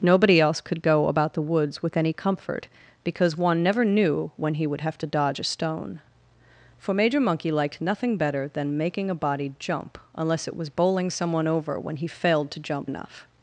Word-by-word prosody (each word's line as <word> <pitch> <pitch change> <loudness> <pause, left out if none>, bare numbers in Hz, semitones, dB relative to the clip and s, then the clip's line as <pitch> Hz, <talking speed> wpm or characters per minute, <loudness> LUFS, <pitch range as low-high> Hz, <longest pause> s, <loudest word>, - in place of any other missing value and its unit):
Nobody 185 -1 +8
else 155 0 +3
could 170 -2 -5
go 155 -2 +4
about 155 +1 +1
the 160 - -1
woods 150 -2 0
with 165 - -2
any 160 -1 +2
comfort, 195 +4 -3 0.4
because 170 -1 +1
one 175 -1 +3
never 200 +7 +3
knew 200 -8 +2
when 155 0 -2
he 160 +1 -1
would 145 0 -3
have 160 0 -4
to 160 - -5
dodge 145 -2 0
a - - -7
stone. 160 -1 -3 0.8
For 195 - -2
Major 230 +8 +4
Monkey 170 - +1
liked 150 -1 -1
nothing 210 +6 -1
better 145 -4 -1
than 145 0 -3
making 180 +5 -2
a - - -2
body 140 -3 -2
jump - - -5 0.2
unless 160 0 -1
it - - -8
was 165 -3 -7
bowling 180 +3 +1
someone 165 -2 -1
over 160 -2 -1
when 155 - -7
he 170 - -4
failed 160 -4 +1
to - - -8
jump 145 -3 -5
enough. 135 - -11
160 Hz, 200 wpm, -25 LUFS, 150-175 Hz, 0.8 s, Nobody